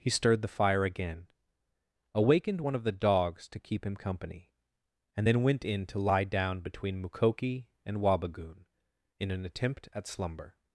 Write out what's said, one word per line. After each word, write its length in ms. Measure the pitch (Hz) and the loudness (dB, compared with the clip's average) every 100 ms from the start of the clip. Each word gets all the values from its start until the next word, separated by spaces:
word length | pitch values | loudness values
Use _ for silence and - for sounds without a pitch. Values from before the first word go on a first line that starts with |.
He 80 | 127 | -2
stirred 320 | - 117 113 | 2 4 4
the 60 | 107 | 0
fire 360 | - 101 98 | 2 2 4
again, 440 | 98 92 87 82 90 _ _ _ _ _ _ _ _ | 2 -2 -6 -8 -14 _ _ _ _ _ _ _ _
awakened 460 | 107 110 165 214 185 | 2 4 4 2 -2
one 180 | 139 135 | -2 0
of 80 | |
the 80 | 113 | -2
dogs 560 | 98 107 95 87 87 - | 2 4 4 2 -4 -14
to 100 | - | -16
keep 260 | - 107 | -6 -4
him 120 | 101 98 | -4 -6
company, 560 | 98 92 85 85 _ _ _ _ _ _ _ - | -6 -6 -8 -12 _ _ _ _ _ _ _ 0
and 120 | 110 | 4
then 160 | 120 | 4
went 220 | 127 139 | 4 0
in 220 | - 101 92 | -2 -4 -4
to 120 | 101 | -2
lie 260 | 98 95 | 2 2
down 360 | 98 98 95 92 | 2 0 -2 -4
between 400 | 90 - 98 95 | -8 -6 -6 -6
Mukoki 680 | 92 - 113 113 127 127 123 _ - | -8 2 2 2 -6 -6 -12 _ -8
and 160 | 104 | 0
Wabigoon 640 | 101 92 87 82 82 80 _ _ _ _ _ _ | 2 2 0 -8 -14 -16 _ _ _ _ _ _
in 120 | 98 | -4
an 160 | 95 92 | -4 -6
attempt 420 | - 123 139 - | -4 -4 -4 -10
at 120 | 104 - | -12 -10
slumber. 520 | - 90 82 - _ _ | -6 -6 -6 -14 _ _